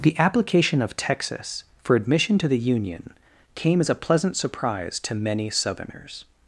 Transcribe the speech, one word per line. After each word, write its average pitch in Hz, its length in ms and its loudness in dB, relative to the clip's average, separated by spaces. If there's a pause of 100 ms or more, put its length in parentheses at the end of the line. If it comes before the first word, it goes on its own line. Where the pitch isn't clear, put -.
The 156 160 4
application 175 640 2
of 110 160 -2
Texas - 640 -6 (200)
for - 120 6
admission 147 440 2
to 160 100 0
the 135 100 2
Union 113 540 -2 (440)
came 175 260 2
as - 80 0
a 123 60 2
pleasant 165 420 0
surprise 104 640 -4
to - 120 -6
many 107 360 -2
Southerners. - 720 -6 (240)